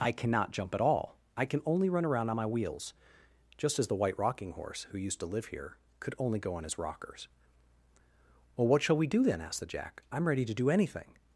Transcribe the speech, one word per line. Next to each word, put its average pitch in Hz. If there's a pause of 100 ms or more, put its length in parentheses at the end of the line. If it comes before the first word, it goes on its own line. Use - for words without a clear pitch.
I 120
cannot 117
jump 95
at 101
all. 123 (180)
I 127
can 143
only 180
run 175
around 117
on 113
my 110
wheels, 107 (640)
just 143
as 110
the 104
White 98
Rocking 101
Horse, -
who 98
used 95
to 85
live 104
here, - (220)
could -
only 113
go 95
on 80
his 80
rockers." - (1300)
"Well, 120
what 139
shall 160
we 160
do 220
then?" 98
asked -
the 80
Jack. - (100)
"I'm 165
ready 131
to 113
do 127
anything." - (180)